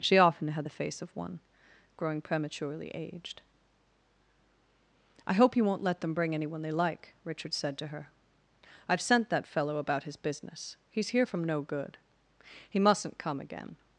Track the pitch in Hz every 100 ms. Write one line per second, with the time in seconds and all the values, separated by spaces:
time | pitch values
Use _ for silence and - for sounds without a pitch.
0 | - 190 175 156 151 151 147 - 151 -
1 | 175 - 175 175 _ _ - - _ -
2 | 160 151 - 160 147 - 147 156 151 -
3 | 160 175 - - _ _ _ _ _ _
4 | _ _ _ _ _ _ _ _ _ _
5 | _ - - 185 247 247 208 196 190 180
6 | 165 160 165 156 151 160 156 156 175 -
7 | - _ 165 156 165 - 147 139 156 147
8 | 147 _ _ _ _ _ - - - 175
9 | - 240 220 156 - 165 147 151 147 143
10 | 147 - 156 139 - - - - _ -
11 | 208 247 247 180 165 151 143 147 - -
12 | _ _ _ _ - - - 196 202 202
13 | - - 165 139 147 - - - _